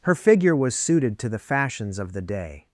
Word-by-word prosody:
Her 180 Hz, -1 st, +2 dB
figure 185 Hz, -2 st, +5 dB
was 130 Hz, -4 st, 0 dB
suited 130 Hz, -7 st, +1 dB
to 120 Hz, -, -5 dB
the 110 Hz, -, -5 dB
fashions 115 Hz, -5 st, -3 dB
of 95 Hz, -2 st, -9 dB
the 100 Hz, -, -7 dB
day. 90 Hz, -7 st, -9 dB
120 Hz, 220 wpm, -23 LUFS, 100-155 Hz, -, figure